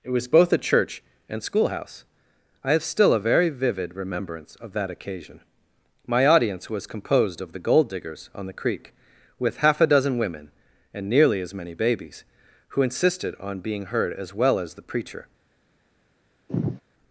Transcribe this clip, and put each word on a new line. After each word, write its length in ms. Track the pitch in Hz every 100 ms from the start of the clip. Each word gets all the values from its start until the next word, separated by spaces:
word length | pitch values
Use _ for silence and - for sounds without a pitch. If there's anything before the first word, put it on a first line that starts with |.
It 60 | 131
was 180 | 123 -
both 240 | 160 175
a 60 | 156
church 460 | - 127 95 - _ _ -
and 140 | 110
schoolhouse. 600 | - 208 156 92 - - _ _ _ _ _ _
I 80 | 135
have 120 | 156
still 300 | - - 196
a 60 | 113
very 300 | 101 139 175
vivid 460 | 135 127 95 87
remembrance 600 | 87 95 104 90 82 76
of 180 | - 113
that 180 | 101 95
occasion. 500 | 90 - 92 - - _ _ _ _ _ _ -
My 180 | 120
audience 440 | 139 165 113 92 -
was 180 | 107 -
composed 520 | 107 - 139 107 85
of 120 | 90
the 80 | 87
gold 280 | 110 143 120
diggers 400 | 95 80 78 -
on 140 | 101 95
the 60 |
creek, 400 | 95 127 98 - _ _ _ _ _
with 200 | 120 -
half 220 | 151 147
a 80 | 156
dozen 300 | 143 135 123
women 340 | 104 78 76 _ _ _ _
and 140 | 104 98
nearly 320 | 127 147 98
as 140 | 90
many 200 | 98 85
babies, 500 | 82 113 110 80 - _ _ _ _ _
who 120 | 143
insisted 540 | 131 - 180 - 95 -
on 200 | 98 98
being 260 | 101 104
heard 280 | 92 120 92
as 200 | 85 92
well 260 | 98 131 104
as 160 | 87
the 80 | -
preacher. 440 | - 120 - - - _ _ _ _ _ _ _ _ _ _ _ _ - - - _ _ _